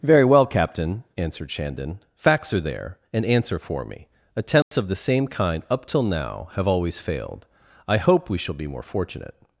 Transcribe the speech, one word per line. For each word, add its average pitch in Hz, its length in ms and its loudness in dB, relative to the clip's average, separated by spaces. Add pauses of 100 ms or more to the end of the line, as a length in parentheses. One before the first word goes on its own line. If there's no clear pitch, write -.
"Very 147 220 8
well, 135 220 8
captain," 87 560 0 (120)
answered 80 360 -6
Shandon, 71 480 -8 (160)
"facts - 400 0
are 92 60 2
there, 65 360 -8 (160)
and 113 100 0
answer 117 360 0
for 67 260 -6
me; - 220 -16 (280)
attempts - 400 0
of 107 120 0
the 92 80 0
same 135 320 0
kind 85 420 -2
up 127 160 -2
till 147 160 0
now 78 520 -2
have 95 140 -2
always 90 300 0
failed; 58 480 -8 (420)
I 107 100 2
hope 180 300 2
we 92 120 -2
shall 85 160 -6
be 73 100 -8
more 67 160 -8
fortunate." - 540 -8 (240)